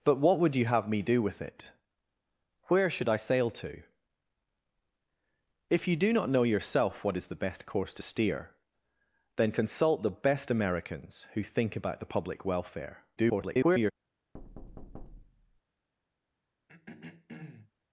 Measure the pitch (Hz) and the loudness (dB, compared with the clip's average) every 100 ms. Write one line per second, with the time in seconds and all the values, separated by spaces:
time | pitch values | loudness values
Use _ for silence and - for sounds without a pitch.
0 | - 135 151 175 170 135 117 117 107 107 | 4 6 4 6 4 2 2 2 2 -2
1 | 98 123 101 - 73 - - _ _ _ | 2 2 2 -4 -12 -12 -18 _ _ _
2 | _ _ _ _ _ _ - 185 190 - | _ _ _ _ _ _ 0 2 2 0
3 | 117 110 - 127 117 - 78 76 - _ | 0 0 2 2 0 -4 -10 -12 -18 _
4 | _ _ _ _ _ _ _ _ _ _ | _ _ _ _ _ _ _ _ _ _
5 | _ _ _ _ _ _ _ 165 - 160 | _ _ _ _ _ _ _ 0 2 2
6 | 202 233 120 135 120 104 - 143 104 - | 2 2 2 2 4 2 2 2 0 0
7 | 104 92 - 87 95 - - 104 92 - | -2 -2 -6 -6 -6 -6 -6 -4 -4 -6
8 | - - 107 71 - _ _ _ _ _ | -6 0 0 -2 -8 _ _ _ _ _
9 | _ _ _ - 110 113 110 - 160 156 | _ _ _ 0 0 2 0 2 2 2
10 | 104 92 135 143 - 117 98 87 - 73 | 0 2 0 2 0 0 2 0 -4 -12
11 | 71 - - 110 98 - 113 104 92 - | -10 -12 -6 -6 -4 -2 -2 -4 -6 -8
12 | - 104 85 - 95 90 - - 71 - | -4 -4 -4 -6 -2 -2 -4 -10 -12 -16
13 | _ - 113 104 92 127 160 180 107 _ | _ 0 0 0 0 2 2 4 0 _
14 | _ _ _ - - - - - - - | _ _ _ -18 -16 -16 -16 -16 -16 -16
15 | - - - _ _ _ _ _ _ _ | -16 -18 -20 _ _ _ _ _ _ _
16 | _ _ _ _ _ _ _ 165 - 151 | _ _ _ _ _ _ _ -20 -20 -20
17 | 165 - _ 160 151 117 107 _ _ | -20 -20 _ -16 -16 -18 -20 _ _